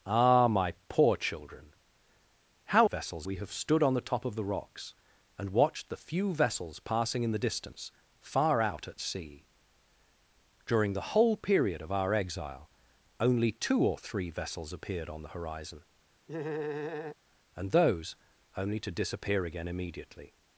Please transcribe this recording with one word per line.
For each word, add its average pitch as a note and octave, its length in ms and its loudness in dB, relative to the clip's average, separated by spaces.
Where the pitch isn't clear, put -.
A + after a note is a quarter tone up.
"Ah, B2 420 6
my F#2+ 260 2
poor B2+ 260 6
children! D2 600 -8
how G#3+ 240 4
vessels E2+ 440 -2
we F#2+ 140 -4
have G2 160 -8
stood D#3 320 2
on C3 100 4
the B2 140 -4
top A#2+ 160 -2
of A#2 100 -4
the G#2+ 100 -2
rocks - 520 -6
and F#2+ 120 -4
watched C3 380 2
the A#2 80 -8
few F#3 380 -2
vessels G#2 460 -2
passing A#2 420 -2
in A#2 80 0
the G#2+ 80 0
distance - 540 -4
far C#3 420 2
out F#2 280 -2
at - 100 -14
sea. D2 480 -8
During G#2+ 260 4
the - 220 -6
whole A3 220 6
period A#2 440 2
of D#2+ 120 -6
our G2 200 2
exile D#2+ 560 -4
only A#2 320 4
two - 260 -2
or G#2 180 2
three F#2 320 -4
vessels D#2+ 440 -8
appeared E2+ 360 -6
on D#2 140 -10
the D2+ 140 -12
horizon, D#2+ 480 -8
and F#2+ 140 -6
those A2 440 4
only G2+ 260 -2
to G2 100 -6
disappear F#2+ 560 -2
again E2+ 200 -6
immediately. F2 680 -8